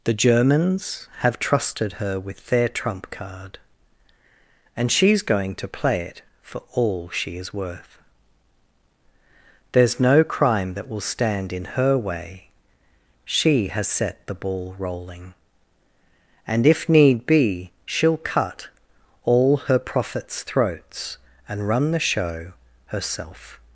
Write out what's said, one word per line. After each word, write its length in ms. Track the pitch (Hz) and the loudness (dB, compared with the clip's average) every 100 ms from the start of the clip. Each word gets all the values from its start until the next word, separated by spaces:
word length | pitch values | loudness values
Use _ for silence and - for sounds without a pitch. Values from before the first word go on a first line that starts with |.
The 100 | - | -2
Germans 920 | 110 123 117 131 147 180 185 - - - - | 4 4 6 6 4 2 0 -4 -12 -14 -2
have 180 | 123 - | 0 0
trusted 560 | - 143 - - 107 | 0 0 0 -4 -6
her 260 | - 101 95 | -4 -4 -4
with 280 | 98 - - | -6 -14 0
their 200 | 123 120 | 0 2
trump 440 | - 113 98 - | -2 -6 -6 -12
card, 480 | - 95 95 95 - _ _ _ _ _ _ _ _ _ _ _ | -12 -12 -12 -14 -18 _ _ _ _ _ _ _ _ _ _ _
and 160 | - 120 | -4 -2
she's 300 | - 196 214 | 4 4 4
going 320 | - 104 95 | 2 0 0
to 120 | 92 - | -6 -10
play 340 | - 139 98 | -2 -2 -2
it 220 | 85 - _ _ | -4 -14 _ _
for 220 | - - _ | -14 -14 _
all 400 | - 113 92 87 | 0 0 -2 -6
she 260 | - - 90 | -8 -6 -8
is 160 | 92 | -8
worth. 440 | 101 90 92 - - _ _ _ _ _ _ _ _ _ _ _ _ _ _ - _ _ | -6 -8 -8 -16 -20 _ _ _ _ _ _ _ _ _ _ _ _ _ _ -20 _ _
There's 260 | 127 120 - | 4 4 4
no 240 | 127 147 | 6 6
crime 500 | 160 - 139 107 95 | 4 2 2 2 -2
that 160 | 92 110 | -6 -8
will 160 | 107 | -8
stand 480 | - - 117 101 95 | -8 -2 0 0 -4
in 240 | 92 92 - | -6 -6 -2
her 220 | 131 135 | 0 0
way. 500 | 101 85 85 92 _ _ _ _ _ _ _ _ | -2 -6 -10 -16 _ _ _ _ _ _ _ _
She 440 | - - 160 139 98 | -6 0 4 4 0
has 200 | - 98 | -2 -4
set 380 | - 101 - | -2 -4 -4
the 80 | - | -12
ball 400 | 92 98 95 90 95 | -6 -4 -4 -6 -6
rolling, 560 | 92 90 90 87 90 - _ _ _ _ _ _ _ _ _ _ - | -6 -6 -10 -14 -16 -20 _ _ _ _ _ _ _ _ _ _ -4
and 180 | 117 | 2
if 240 | 127 160 - | 4 2 4
need 380 | 160 143 120 - | 6 8 4 2
be 440 | 156 117 90 92 _ | 2 2 -2 -10 _
she'll 320 | - - 160 156 | -8 0 0 0
cut 520 | - 156 95 - - _ _ _ _ _ | -2 -2 -2 -8 -20 _ _ _ _ _
all 340 | - 123 131 143 - | 2 4 4 2 2
her 100 | 131 | 0
prophets' 640 | - 131 117 123 - - | 0 -4 -4 -8 -8 -12
throats 800 | - 139 107 82 _ - - - _ _ - | -4 0 0 -2 _ -14 -12 -14 _ _ -10
and 200 | 104 104 | -6 0
run 240 | 117 151 | 0 0
the 80 | 165 | -2
show 540 | - - 87 82 87 - _ _ _ | -2 -2 -4 -6 -12 -18 _ _ _
herself 720 | 104 - - 87 90 - - _ | -8 -6 -8 -10 -14 -20 -20 _